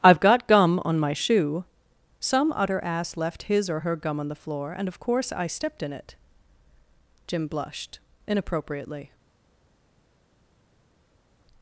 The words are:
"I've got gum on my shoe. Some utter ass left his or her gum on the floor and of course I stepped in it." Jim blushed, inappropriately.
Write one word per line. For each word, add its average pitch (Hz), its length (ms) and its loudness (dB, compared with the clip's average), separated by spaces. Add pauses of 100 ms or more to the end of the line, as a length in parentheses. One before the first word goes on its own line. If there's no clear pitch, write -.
"I've 185 160 10
got 226 280 4
gum 185 360 6
on 160 160 0
my 147 140 0
shoe. 170 500 0 (560)
Some 294 360 0
utter 196 280 -2
ass 170 340 -6
left 165 260 -6
his 208 260 0
or 156 120 -4
her 170 140 -2
gum 151 240 -4
on 147 100 -6
the 147 60 -8
floor 147 420 -8
and 196 100 -4
of - 120 -10
course 247 320 -2
I 180 140 -6
stepped - 360 -6
in 143 100 -6
it." - 240 -14 (1080)
Jim 160 220 -4
blushed, - 520 -10 (260)
inappropriately. 147 840 -6 (2500)